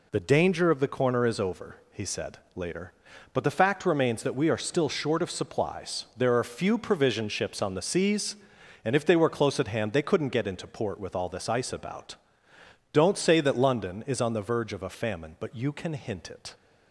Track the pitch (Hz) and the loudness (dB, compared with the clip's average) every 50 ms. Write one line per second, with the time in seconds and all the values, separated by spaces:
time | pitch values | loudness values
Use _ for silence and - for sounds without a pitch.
0 | _ _ - 104 90 - 139 156 175 190 185 156 175 170 156 135 139 131 - - | _ _ -4 -4 2 4 6 6 6 4 4 4 4 2 4 2 0 -2 0 0
1 | 139 127 127 123 120 117 110 110 101 92 87 - - - - - _ _ _ - | 0 0 2 2 2 0 0 0 -2 -2 -2 -6 -12 -16 -18 -20 _ _ _ -8
2 | 104 - - - 80 - - - _ _ _ 92 87 85 78 82 87 90 _ _ | -8 -6 -6 -8 -8 -10 -12 -16 _ _ _ -8 -8 -6 -8 -10 -12 -14 _ _
3 | _ - - - - _ _ 131 - 143 - - 185 196 202 - - 185 160 143 | _ -20 -20 -20 -20 _ _ 0 0 0 4 4 4 4 4 0 0 0 2 4
4 | 131 123 113 110 - 135 107 127 156 160 123 107 - - - 180 160 127 - - | 2 2 0 0 -4 -4 -2 0 2 2 2 0 -2 -2 0 0 0 0 -2 -2
5 | - 147 160 165 175 160 - - 147 - - - 95 71 - 82 - - - - | -2 0 0 0 -2 -4 -4 -8 -8 -4 -2 -4 -2 -2 -4 -10 -10 -10 -10 -10
6 | - - _ 107 123 127 120 120 113 - - - 170 196 226 214 - - 214 160 | -10 -12 _ 0 2 4 4 4 2 -2 -4 -2 0 0 0 0 0 -2 2 4
7 | 139 131 104 110 110 104 - - 110 98 - - 113 98 92 92 - - - 175 | 4 2 2 0 -4 -4 -2 -4 -4 -4 -2 -4 -4 -4 -4 -6 -6 -2 0 2
8 | 190 202 208 202 - - - - - - - - - - - - _ 113 123 151 | 2 2 0 0 -4 -6 -10 -12 -20 -20 -20 -20 -20 -20 -20 -6 _ 0 0 2
9 | 151 - 175 170 165 143 - - 147 139 - - 135 98 110 113 107 107 101 143 | 4 6 6 6 6 4 4 2 2 2 2 0 -2 0 0 -2 -2 2 0 0
10 | 151 - 208 180 147 127 - 117 101 101 92 - - - - - 117 101 87 - | 2 2 0 2 2 0 0 0 -2 -2 -6 -6 -12 -16 -6 -4 -4 -4 -4 -6
11 | 101 87 - 92 90 87 90 87 - - 110 127 127 - - 78 - 69 71 69 | -8 -6 -4 -4 -4 -4 -6 -6 -4 -2 -2 -2 -2 -4 -8 -8 -10 -12 -12 -12
12 | - - - _ _ _ _ _ _ _ - - - - - _ _ _ - 147 | -14 -18 -20 _ _ _ _ _ _ _ -20 -20 -20 -20 -20 _ _ _ 4 4
13 | 156 190 202 - - - 165 160 147 139 - 120 131 135 127 113 95 92 87 107 | 6 6 4 2 4 4 4 6 6 2 2 4 2 2 2 0 -4 -6 -8 -8
14 | - - 127 - 123 117 113 110 101 117 120 117 117 104 104 92 95 90 - - | -6 -6 -2 0 0 0 0 -2 -2 -2 -2 -2 -2 -4 -6 -8 -8 -10 -6 -4
15 | - 117 98 82 80 78 85 _ 110 - - 110 123 143 147 - - 170 156 131 | -4 -4 -4 -6 -10 -14 -12 _ -12 -10 -8 -4 -4 -4 -4 -4 -8 -8 -8 -6
16 | - - 104 87 - - - - _ - - _ _ _ _ _ _ _ | -8 -8 -8 -8 -10 -16 -18 -16 _ -20 -20 _ _ _ _ _ _ _